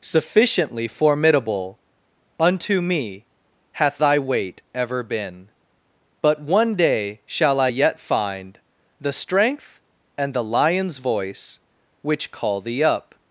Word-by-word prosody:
Sufficiently 160 - +2
formidable 125 -8 +2 0.6
unto 180 +3 +2
me 135 - -3 0.5
hath 145 -1 0
thy 145 -1 +4
weight 130 -10 -3
ever 125 0 -3
been: 100 -3 -7 0.7
but 150 0 +2
one 210 +9 +2
day 105 - +1
shall 140 -4 +2
I 130 - +4
yet 130 +2 +2
find 95 -2 -4 0.4
the 140 0 -2
strength 215 - 0 0.3
and 140 -1 -3
the 125 - 0
lion's 160 +8 +1
voice 100 -6 -4 0.4
which 150 +1 -1
call 100 -1 -3
thee 120 +8 -2
up! 155 - 0
140 Hz, 115 wpm, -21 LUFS, 110-160 Hz, 0.7 s, thy